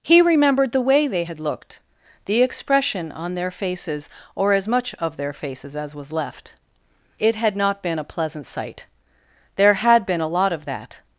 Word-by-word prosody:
He 340 +1 +8
remembered 285 -6 +4
the 265 - +2
way 275 +4 +4
they 180 -9 -2
had 165 -2 -10
looked, 155 -1 -7 0.4
the 220 +5 +2
expression 255 - +1
on 175 +2 -7
their 180 +1 -3
faces, 180 -6 -5 0.3
or 200 +1 +2
as 195 +1 +1
much 250 +1 0
of 165 -1 -4
their 145 0 -4
faces 140 0 -9
as 150 0 -7
was 145 +1 -12
left. 160 0 -6 0.6
It 220 +1 +2
had 215 -2 0
not 200 0 0
been 165 -3 -2
a - - -5
pleasant 155 -2 -5
sight. - - -8 0.7
There 205 +1 +7
had 235 0 +5
been 175 -3 -1
a 160 - -1
lot 180 +2 +1
of 155 -2 -8
that 135 - -9
185 Hz, 190 wpm, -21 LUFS, 155-235 Hz, 0.7 s, He